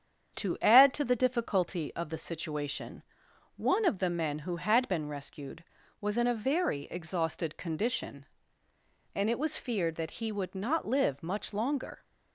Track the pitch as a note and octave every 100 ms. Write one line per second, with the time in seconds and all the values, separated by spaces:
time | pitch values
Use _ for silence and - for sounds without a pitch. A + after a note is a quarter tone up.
0 | _ _ _ - G3 - G3+ A#3+ C4+ -
1 | B3 B3 B3+ - A3+ G3 E3+ F3+ D3+ -
2 | D#3+ D#3 - E3 - D3 D3 - A#2+ -
3 | - _ _ _ _ - A3 G#4 G#4 F#3+
4 | F3+ E3+ D#3 D3+ D3+ F3 E3+ A3+ B3+ E3+
5 | D3 C#3+ - - C#3 C#3 - _ _ _
6 | G#3 G#3 A#3+ A3+ A3+ D#4+ E4 C#3+ C#3+ F3+
7 | D#3+ F3+ D#3+ - D#3+ - E3+ D#3 A3+ -
8 | - C#3+ - _ _ _ _ _ _ _
9 | _ - G#3 A#3 D4+ - - A3 E3 D#3+
10 | D#3+ - A3+ G3+ F#3 F#3+ G#3 D4+ G3 C4+
11 | G3 C3+ D#3+ G#3 - G3+ B3+ C#4+ - -
12 | _ _ _